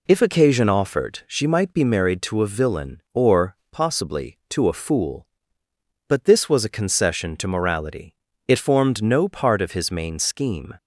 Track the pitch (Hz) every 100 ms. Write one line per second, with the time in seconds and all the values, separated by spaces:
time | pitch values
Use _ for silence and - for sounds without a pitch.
0 | - 190 208 165 147 123 107 101 98 76
1 | 62 - _ - 147 165 190 - 127 107
2 | 92 92 - 107 104 101 127 85 69 65
3 | _ 117 123 92 90 _ _ - 160 -
4 | 82 73 - _ _ - 104 - - 143
5 | 80 65 _ _ _ _ _ _ _ _
6 | _ 139 - 220 - 139 107 - 98 -
7 | 92 - 87 80 95 92 90 82 76 76
8 | - _ _ _ - - - 135 135 113
9 | 107 131 190 - 131 104 92 92 82 87
10 | 80 80 - - 139 85 65 -